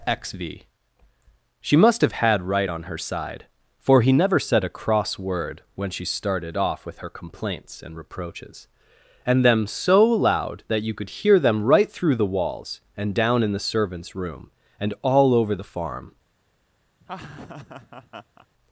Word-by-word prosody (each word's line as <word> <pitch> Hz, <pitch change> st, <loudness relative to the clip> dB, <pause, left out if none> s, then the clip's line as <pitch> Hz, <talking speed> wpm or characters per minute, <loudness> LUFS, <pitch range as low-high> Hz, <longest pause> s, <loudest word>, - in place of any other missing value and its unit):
X -, -, -3 dB
V -, -, -10 dB, 1.0 s
"She -, -, +2 dB
must 225 Hz, +8 st, +6 dB
have -, -, +3 dB
had 110 Hz, -4 st, +2 dB
right 95 Hz, +1 st, -1 dB
on 85 Hz, -1 st, -7 dB
her -, -, -9 dB
side, -, -, -7 dB, 0.3 s
for 135 Hz, -1 st, +5 dB
he 130 Hz, +3 st, +4 dB
never 185 Hz, +8 st, +4 dB
said 105 Hz, -, +1 dB
a 90 Hz, -, -3 dB
cross 105 Hz, -1 st, -2 dB
word 95 Hz, -2 st, -6 dB
when 100 Hz, -1 st, -6 dB
she 90 Hz, -1 st, -7 dB
started 90 Hz, -5 st, -4 dB
off -, -, -2 dB
with -, -, -12 dB
her -, -, -10 dB
complaints -, -, -10 dB
and 80 Hz, 0 st, -14 dB
reproaches, 85 Hz, +2 st, -12 dB, 0.6 s
and 125 Hz, 0 st, +3 dB
them 110 Hz, -3 st, +5 dB
so 190 Hz, -, +4 dB
loud 230 Hz, -1 st, 0 dB
that 110 Hz, -1 st, -1 dB
you 110 Hz, 0 st, -4 dB
could 105 Hz, -1 st, -9 dB
hear 205 Hz, -1 st, +4 dB
them 110 Hz, -2 st, +1 dB
right 205 Hz, -, +5 dB
through 155 Hz, -7 st, 0 dB
the 110 Hz, -3 st, 0 dB
walls 95 Hz, -1 st, -5 dB, 0.2 s
and 100 Hz, 0 st, -4 dB
down 115 Hz, +2 st, +2 dB
in 105 Hz, -, 0 dB
the 100 Hz, -, -3 dB
servants' 95 Hz, -6 st, -3 dB
room 90 Hz, -6 st, -9 dB, 0.3 s
and 105 Hz, 0 st, -4 dB
all 135 Hz, -1 st, +5 dB
over 105 Hz, -3 st, +1 dB
the 95 Hz, -, -11 dB
farm. 80 Hz, -11 st, -9 dB
105 Hz, 160 wpm, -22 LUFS, 95-125 Hz, 1.0 s, must